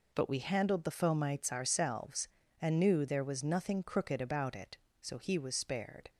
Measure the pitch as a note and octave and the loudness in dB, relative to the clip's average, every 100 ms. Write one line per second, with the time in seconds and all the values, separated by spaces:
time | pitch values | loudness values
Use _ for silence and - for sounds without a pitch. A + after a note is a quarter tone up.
0 | _ - - C3+ C#3 G3 G3 F#3+ D#3+ - | _ -2 0 0 0 2 4 2 0 2
1 | E3+ D#3 C#3+ C#3+ - B2+ B2+ - D#3 A2 | 2 4 0 -2 -2 -2 0 0 0 -2
2 | - - - _ _ _ E3 D#3+ G3 E3 | -6 -6 -8 _ _ _ 0 4 6 4
3 | C#3 C#3+ C#3 C3+ C#3+ F3+ - F#3+ - G3+ | 2 0 -2 -2 0 0 0 -4 0 -2
4 | - C3 B2+ D3 C3 G#2 - - _ _ | 0 -4 -2 -2 -2 -6 -14 -16 _ _
5 | - C3 - F#3 C3 - - B2+ - - | -10 -8 -2 -2 0 -4 -2 -4 -4 -14
6 | - | -18